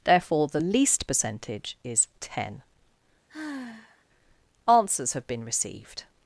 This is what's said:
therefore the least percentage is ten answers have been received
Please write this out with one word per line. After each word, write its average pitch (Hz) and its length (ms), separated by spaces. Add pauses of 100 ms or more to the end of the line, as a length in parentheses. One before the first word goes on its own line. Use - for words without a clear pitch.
therefore 165 440
the 151 140
least 214 480
percentage 110 760
is 120 240 (140)
ten 104 400 (2000)
answers 214 460
have 135 140
been 117 180
received - 580 (220)